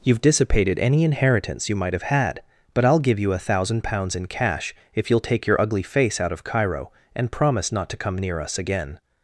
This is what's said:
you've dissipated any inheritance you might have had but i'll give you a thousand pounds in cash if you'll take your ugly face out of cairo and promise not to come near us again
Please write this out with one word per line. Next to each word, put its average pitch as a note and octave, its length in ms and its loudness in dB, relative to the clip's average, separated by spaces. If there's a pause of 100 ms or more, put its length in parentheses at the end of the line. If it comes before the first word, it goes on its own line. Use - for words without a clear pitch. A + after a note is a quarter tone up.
you've A#2+ 180 2
dissipated G#2+ 580 4
any D3 240 4
inheritance C3 640 0
you G#2+ 60 0
might F2+ 180 -2
have - 160 -6
had C3+ 320 -2 (320)
but A#2+ 100 2
i'll C3+ 140 6
give B2+ 220 2
you G2+ 140 0
a F2+ 60 -2
thousand G#2 440 -2
pounds F#2+ 320 -4
in F#2 100 -4
cash - 480 -4 (220)
if A2 160 0
you'll A#2 80 4
take - 260 -2
your - 160 2
ugly G#2+ 220 0
face B2 400 0
out F2 100 -2
of E2 120 -8
cairo F2+ 460 -4 (240)
and B2 180 -4
promise C3 380 0
not G2 200 -4
to - 80 -8
come F#2 200 -4
near F2+ 220 -4
us - 180 -6
again F2 420 -4 (240)